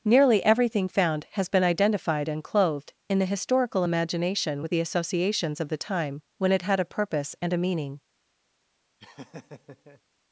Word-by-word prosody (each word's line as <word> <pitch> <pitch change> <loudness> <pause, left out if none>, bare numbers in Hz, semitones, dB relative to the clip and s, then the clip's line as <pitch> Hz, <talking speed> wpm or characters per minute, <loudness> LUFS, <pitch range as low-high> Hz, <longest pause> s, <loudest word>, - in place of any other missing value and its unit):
Nearly 240 -1 +6
everything 220 -3 +3
found 165 -5 0
has 195 -3 -2
been 185 0 +3
identified 175 -4 +1
and 155 0 -4
clothed 160 -9 0
in 195 -1 +1
the 190 - +1
historical 200 +1 0
imagination 170 -2 -1
with 160 +3 -7
the 170 - +1
associations 170 -1 -1
of 160 - -3
the 155 - -4
time 155 -6 -4 0.2
when 190 -1 +1
it 190 -2 +3
had 195 0 +1
a - - +2
purpose 165 -6 -4
and 175 0 -2
a - - 0
meaning. 160 -6 -3
180 Hz, 150 wpm, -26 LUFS, 160-200 Hz, 0.2 s, Nearly